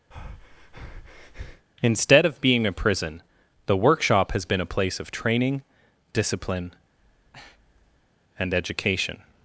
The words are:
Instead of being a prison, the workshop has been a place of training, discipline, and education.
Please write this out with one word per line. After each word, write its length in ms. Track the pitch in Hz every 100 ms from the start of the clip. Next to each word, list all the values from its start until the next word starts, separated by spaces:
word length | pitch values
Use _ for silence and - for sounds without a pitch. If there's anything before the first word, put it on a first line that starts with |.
| _ - - - - - - - - - - - - - - - _ _
Instead 440 | 120 110 - 139
of 160 | 170 -
being 260 | 131 120 110
a 60 |
prison, 500 | - 110 95 82 78 _ _ _ _ -
the 100 | 98
workshop 560 | 120 160 - 104 92
has 120 | 104
been 140 | - 95
a 60 |
place 340 | 87 - 95 -
of 140 | -
training, 500 | - 117 117 127 139 _ _ _ _ _
discipline, 640 | 113 104 95 - 92 90 - _ _ _ _ _ - - _ _ _ _ _ _ _ _ -
and 140 | 92
education. 760 | 90 87 - 104 92 - 85 - _